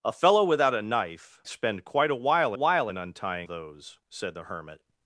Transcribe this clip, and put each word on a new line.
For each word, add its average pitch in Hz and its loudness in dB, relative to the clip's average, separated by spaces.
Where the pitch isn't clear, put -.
"A 113 0
fellow 202 6
without 143 4
a 110 -2
knife 104 -4
spend 104 -4
quite 147 2
a 139 0
while 135 0
while 143 0
in 95 -6
untying 90 -8
those," 80 -14
said 90 -10
the 82 -14
Hermit. 80 -12